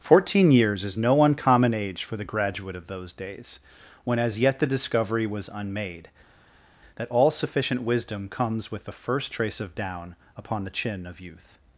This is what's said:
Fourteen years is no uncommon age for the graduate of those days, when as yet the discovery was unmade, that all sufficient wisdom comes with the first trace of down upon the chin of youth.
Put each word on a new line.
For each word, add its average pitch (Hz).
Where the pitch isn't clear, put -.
Fourteen 185
years 107
is 101
no 127
uncommon 123
age 101
for -
the 101
graduate 98
of 87
those 92
days, -
when 120
as 117
yet 135
the -
discovery 113
was 104
unmade, 98
that 120
all 131
sufficient 131
wisdom 110
comes 113
with 107
the 101
first -
trace 110
of 95
down 90
upon 104
the 92
chin 95
of 87
youth. 87